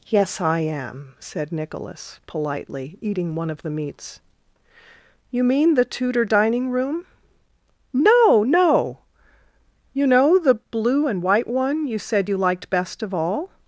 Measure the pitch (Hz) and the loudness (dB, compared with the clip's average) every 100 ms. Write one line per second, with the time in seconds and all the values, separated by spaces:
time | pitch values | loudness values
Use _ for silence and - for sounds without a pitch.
0 | _ 214 190 - 170 165 156 147 127 131 | _ 0 0 -2 -2 0 -2 -4 -8 -12
1 | 135 _ - 180 151 160 156 - - - | -18 _ -12 -8 -6 -6 -6 -10 -12 -14
2 | - - - 156 147 143 - 139 135 170 | -20 -20 -10 -6 -6 -6 -8 -10 -10 -8
3 | 214 190 170 160 160 151 160 151 147 - | -6 -4 -4 -4 -6 -6 -8 -6 -8 -10
4 | - - _ _ _ _ _ _ - - | -18 -20 _ _ _ _ _ _ -20 -20
5 | _ _ _ 247 247 269 320 277 247 - | _ _ _ -2 0 2 4 4 0 -2
6 | 254 240 226 214 220 240 254 247 262 330 | -2 0 2 2 2 0 -2 -2 -2 -6
7 | 359 _ _ _ _ _ _ _ _ 254 | -8 _ _ _ _ _ _ _ _ 2
8 | 330 480 453 226 226 339 349 214 127 131 | 4 6 6 6 4 4 4 2 0 -8
9 | _ _ _ _ _ _ _ _ _ 269 | _ _ _ _ _ _ _ _ _ -2
10 | 277 254 285 359 320 240 _ 226 220 277 | 2 4 4 4 4 0 _ -2 0 0
11 | 294 196 175 208 - 247 262 302 294 220 | 0 -2 2 0 0 -2 -2 -2 -4 -6
12 | - 208 190 190 185 185 - 180 180 - | -2 -2 0 0 0 -2 -4 -4 -4 -8
13 | 202 185 160 220 381 _ | -6 -4 -2 -4 -6 _